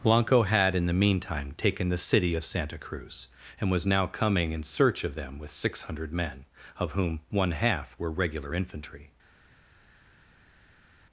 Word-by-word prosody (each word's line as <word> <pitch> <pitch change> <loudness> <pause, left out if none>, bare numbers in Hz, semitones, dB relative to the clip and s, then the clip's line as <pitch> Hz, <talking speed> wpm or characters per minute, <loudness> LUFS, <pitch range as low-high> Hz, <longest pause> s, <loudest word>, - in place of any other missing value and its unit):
Blanco 120 +2 +6
had 95 -3 +4
in 90 -1 +1
the 85 - +1
meantime 90 -7 +1
taken 95 +2 0
the 90 - 0
city 90 -1 +3
of 80 0 -2
Santa - - -3
Cruz, 60 - -9 0.3
and - - 0
was 90 0 +1
now 95 -1 +3
coming 95 -7 +1
in 80 -1 -5
search 80 0 +3
of 70 - -4
them 70 -2 -9
with 75 0 -11
six 75 - 0
hundred 80 0 -8
men, 70 -6 -4 0.3
of - - -3
whom 85 -5 -1
one 95 -3 +1
half 80 - -1
were 85 -1 -4
regular 80 -4 -3
infantry. 85 -4 -7
85 Hz, 160 wpm, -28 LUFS, 80-95 Hz, 0.3 s, Blanco